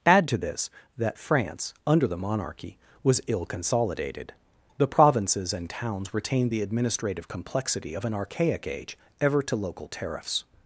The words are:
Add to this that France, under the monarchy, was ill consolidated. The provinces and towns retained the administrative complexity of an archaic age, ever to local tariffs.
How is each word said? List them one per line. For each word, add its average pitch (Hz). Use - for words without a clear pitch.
Add 175
to 113
this 80
that 113
France, -
under 151
the 87
monarchy, 92
was 131
ill 95
consolidated. 87
The 139
provinces 110
and 87
towns 101
retained 123
the 113
administrative 104
complexity 90
of 101
an 113
archaic 104
age, 69
ever 143
to 135
local 90
tariffs. -